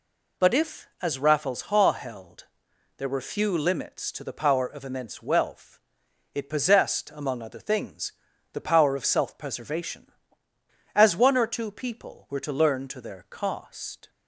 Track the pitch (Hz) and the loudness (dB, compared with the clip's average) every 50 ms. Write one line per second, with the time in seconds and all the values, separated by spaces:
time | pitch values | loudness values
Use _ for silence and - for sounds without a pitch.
0 | _ _ _ _ _ _ _ _ 180 185 208 285 320 - - - - _ _ _ | _ _ _ _ _ _ _ _ 2 4 4 2 0 -2 -6 -20 -20 _ _ _
1 | - 170 139 139 135 151 151 143 - 143 123 - - - 208 214 202 170 123 110 | -6 -4 -4 2 4 4 4 4 2 -6 -6 -6 -6 0 4 4 4 4 2 0
2 | - 123 110 98 92 87 87 - - _ _ _ _ _ _ _ _ _ _ _ | -10 -12 -12 -12 -16 -18 -20 -20 -20 _ _ _ _ _ _ _ _ _ _ _
3 | 139 131 131 135 123 - - 202 214 208 185 160 147 170 185 151 107 - _ - | -6 -4 -4 -4 -6 -6 -4 -2 -2 0 0 0 0 0 0 -2 -6 -8 _ -10
4 | - - - - 131 135 - - 156 147 139 131 127 123 - 139 123 131 127 131 | -12 -10 -10 -10 -12 -12 -8 0 2 2 4 2 0 -4 -6 -10 -8 -6 -6 -6
5 | 123 113 - - 113 123 160 170 131 80 - - - _ _ _ _ _ _ _ | -8 -8 -12 -12 -2 2 2 2 2 0 -6 -16 -20 _ _ _ _ _ _ _
6 | _ _ _ _ _ _ _ 143 143 _ 156 147 127 175 190 185 147 123 - - | _ _ _ _ _ _ _ -8 -6 _ -4 -2 2 4 4 4 4 2 -4 -8
7 | - - 151 151 143 139 131 120 113 110 - 110 - - 214 208 135 98 - - | -8 -10 -12 -6 -4 -4 -4 -4 -8 -12 -12 -12 -2 -2 -2 -2 -2 -6 -10 -12
8 | - - _ _ _ _ _ _ _ _ _ 147 - - 165 165 151 139 135 139 | -12 -12 _ _ _ _ _ _ _ _ _ -10 -2 4 6 6 6 4 2 -2
9 | - - - 165 143 - _ _ - 139 - - - - 151 170 170 - - - | -4 0 0 0 0 -2 _ _ -10 -10 -8 -10 -8 -6 -6 -6 -6 -8 -12 -14
10 | - _ _ _ _ _ _ _ _ _ _ _ _ _ _ _ _ _ _ 202 | -16 _ _ _ _ _ _ _ _ _ _ _ _ _ _ _ _ _ _ 6
11 | 214 202 170 175 240 269 269 254 233 233 - - 226 214 202 - - 247 233 _ | 6 6 6 4 4 4 4 4 0 0 -2 -6 -6 -8 -8 -6 -8 -8 -8 _
12 | - 95 64 110 - _ 139 139 - 156 135 139 160 151 135 127 135 131 - 131 | -12 -14 -14 -16 -12 _ -8 -6 -4 -4 2 4 4 4 4 0 -4 -10 -12 -12
13 | 107 113 98 92 - _ - - 202 196 156 - - - - - - - - _ | -10 -12 -12 -12 -14 _ -8 -4 -4 -2 -2 -4 -8 -14 -16 -14 -14 -14 -14 _
14 | - _ _ _ _ | -20 _ _ _ _